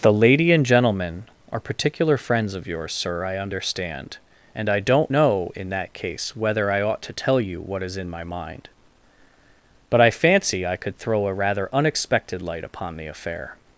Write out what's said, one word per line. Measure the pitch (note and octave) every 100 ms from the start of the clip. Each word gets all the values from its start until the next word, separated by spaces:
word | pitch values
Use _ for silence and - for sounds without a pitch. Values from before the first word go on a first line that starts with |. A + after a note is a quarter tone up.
"The | A2
lady | G#2 A2+ C#3+ E3+
and | E3
gentleman | B2 B2 A#2+ G2 F2 F2 A2 _ _
are | A2+
particular | - - D3+ - D#3+ C#3
friends | - A#2 G#2
of | F#2+ E2
yours, | E2 E2
sir, | - F2+ F2
I | F#2 F#2+
understand, | G2 F#2+ - - F2 C#2+ - - _ _ _
and | - G#2
I | G2+
don't | G2+ C3+ D#3
know | C3+ D3 G2 F2
in | - F#2
that | F#2+ F2+
case | - F#2 E2 -
whether | A2 G#2+ G#2+ G2+
I | G2+
ought | G#2 -
to | -
tell | - - C3+
you | G2+ E2+
what | E2 F#2+
is | F#2 F#2+
in | F2+
my | E2+
mind. | E2+ F2 D#2+ - - _ _ _ _ _ _ _ _ _ _ _ _
But | A#2+
I | A#2+
fancy | - E3 F#3+ - F#2+ F2
I | F#2
could | G#2 -
throw | - A2 G2
a |
rather | F#2+ G2 G2+ F#2+
unexpected | C3+ D#3 - - A#2 - F#2
light | F2 E2
upon | E2 - F2+ D#2+
the | D#2
affair." | D#2 F2 E2+ C2+ - _